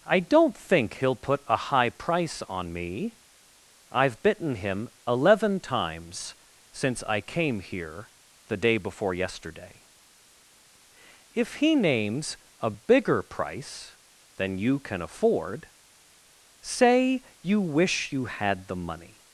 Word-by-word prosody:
I 180 - +4
don't 300 - +5
think 165 - +2
he'll 130 -1 +1
put 140 +2 -1
a - - +4
high 120 -2 +2
price 170 -2 -2
on 90 -3 -6
me, 90 - -7 0.7
I've 135 -5 +2
bitten 170 -10 +1
him 105 +2 -5 0.2
eleven 195 - +5
times 85 - -5 0.4
since 125 -4 -2
I 105 -1 -1
came 150 -8 -2
here 85 -3 -10 0.4
the - - -3
day 115 -1 +4
before 100 -3 -4
yesterday. 95 +1 -8 1.5
If 235 -1 -2
he 310 +2 +4
names 140 - +1 0.2
a 115 - -2
bigger 220 - +3
price - - -9 0.4
than 95 0 -3
you 130 +8 +1
can 100 -9 -7
afford, 220 - -1 0.9
say 255 +1 +4 0.2
you 205 +5 +2
wish 170 0 +2
you 135 -3 -3
had 100 -4 -3
the 95 - -6
money." 85 +4 -11
125 Hz, 125 wpm, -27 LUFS, -, 1.5 s, don't